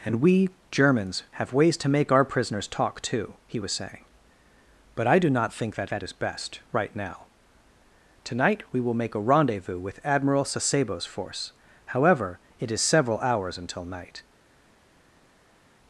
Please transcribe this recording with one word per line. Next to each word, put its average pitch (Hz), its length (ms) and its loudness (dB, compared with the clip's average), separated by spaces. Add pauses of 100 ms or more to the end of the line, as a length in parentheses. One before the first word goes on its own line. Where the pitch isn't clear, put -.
And 113 180 0
we 185 280 6 (220)
Germans 120 600 2
have - 220 -8
ways 151 240 4
to 143 120 -2
make 143 220 2
our 131 140 6
prisoners 110 420 -4
talk, - 340 -4
too," - 340 -6 (100)
he - 140 -8
was 101 140 -6
saying. - 340 -10 (880)
"But 113 120 0
I 165 120 6
do 170 100 4
not 117 240 0
think 110 220 -6
that 98 160 -6
that 101 160 -6
is - 80 -12
best, - 500 -8 (100)
right 107 240 -4
now. 95 320 -10 (960)
Tonight 151 480 0
we 127 80 -2
will 120 140 0
make 117 220 -2
a 110 40 0
rendezvous 107 600 2
with 92 240 -8
Admiral 139 400 2
Sasebo's 113 600 -2
force. - 480 -10 (320)
However, 127 540 2 (200)
it 113 120 -6
is 104 100 -2
several 123 380 2
hours 107 380 -2
until 87 280 -10
night. 87 380 -14 (1700)